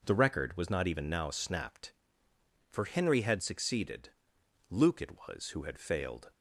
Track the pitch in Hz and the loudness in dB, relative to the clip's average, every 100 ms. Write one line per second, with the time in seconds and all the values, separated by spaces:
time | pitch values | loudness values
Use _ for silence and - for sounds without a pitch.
0 | - 101 135 - 65 - 85 95 92 76 | 2 4 4 4 -4 -4 -2 2 2 0
1 | 73 85 78 - - 87 - _ - _ | -2 -2 -2 -6 -4 -4 -6 _ -20 _
2 | _ _ _ _ _ _ _ - 104 175 | _ _ _ _ _ _ _ -4 -2 0
3 | 175 135 110 104 - 101 - 120 95 - | 4 4 4 0 -2 -4 -2 -2 -2 -8
4 | - _ _ _ _ _ _ 95 160 - | -14 _ _ _ _ _ _ 6 6 6
5 | - - - - - - 71 65 - 80 | -8 -10 -14 -10 -8 -6 -6 -10 -2 -2
6 | 65 58 - _ | -2 -8 -14 _